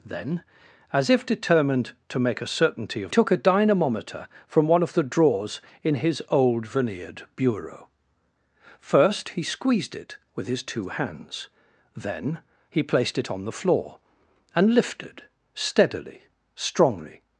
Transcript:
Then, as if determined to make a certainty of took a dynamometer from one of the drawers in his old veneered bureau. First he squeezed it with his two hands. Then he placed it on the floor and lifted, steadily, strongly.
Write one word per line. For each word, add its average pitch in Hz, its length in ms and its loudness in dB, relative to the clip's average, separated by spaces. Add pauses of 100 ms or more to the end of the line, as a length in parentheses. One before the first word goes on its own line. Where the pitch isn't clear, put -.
Then, 107 380 -8 (500)
as 139 160 0
if 254 180 2
determined 143 680 2 (160)
to 131 120 -4
make 123 220 0
a 113 60 -8
certainty - 540 -2
of 92 120 -8
took 226 240 2
a 180 60 4
dynamometer 180 880 0 (200)
from 156 200 4
one 170 160 4
of 160 100 -4
the 170 100 2
drawers 123 580 0 (220)
in 156 120 0
his 151 340 -2
old 123 380 2
veneered 101 580 -6 (100)
bureau. 104 520 -2 (920)
First 175 500 2
he 170 140 -6
squeezed - 520 -2
it - 220 -14 (180)
with 95 120 -8
his 127 160 -4
two 95 260 -8
hands. - 580 -8 (480)
Then 101 440 -6 (300)
he 151 140 -2
placed 135 340 0
it 123 140 -4
on 95 140 -6
the 110 60 -6
floor 147 460 -2 (580)
and 214 200 4
lifted, - 480 -2 (320)
steadily, - 680 0 (320)
strongly. 101 680 0 (200)